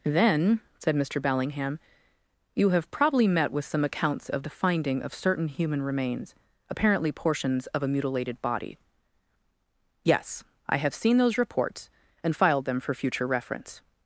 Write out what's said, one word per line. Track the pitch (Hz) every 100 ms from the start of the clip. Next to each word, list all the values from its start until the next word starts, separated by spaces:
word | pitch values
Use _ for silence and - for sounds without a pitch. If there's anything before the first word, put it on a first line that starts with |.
"Then," | 151 151 226 156 185 226 _ _
said | -
Mister | 147 139 143
Bellingham, | 135 131 131 143 139 151 _ _ _ _ _ _ _
"you | - 196
have | 175 -
probably | - 302 269 214
met | 175 147
with | 147
some | - 151
accounts | 147 - 156 143 -
of | 139
the | 139
finding | - 185 170 143 131
of | -
certain | - 185 170 160
human | 139 160 147
remains, | 135 135 127 120 - _ _ _ _
apparently | - 214 202 160
portions | - 165 151 135 131 -
of | 143
a | 135
mutilated | 139 139 131 127 120
body?" | 123 117 50 - _ _ _ _ _ _ _ _ _ _ _ _
"Yes, | 165 131 - - - _ -
I | 143
have | 143
seen | - 226 247
those | 247 220
reports | 233 - - - - _ _ _
and | 165
filed | 151 180 139
them | 135 127
for | -
future | 131 131 - 127
reference." | 127 - - - - _ _